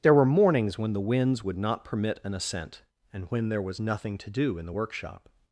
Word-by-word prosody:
There 155 - +9
were 140 -2 +9
mornings 130 - +5
when 110 0 -1
the 100 - -2
winds 125 +3 +2
would 95 -2 -4
not 105 +4 -2
permit 110 -1 -3
an 100 - -6
ascent 90 -4 -5 0.3
and 95 -2 -9
when 115 +3 -2
there 105 -1 -1
was 95 +2 -6
nothing 105 -1 -3
to - - -13
do 130 -4 -1
in 85 - -10
the 85 - -10
workshop. 110 +5 -7
110 Hz, 230 wpm, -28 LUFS, 100-120 Hz, 0.3 s, There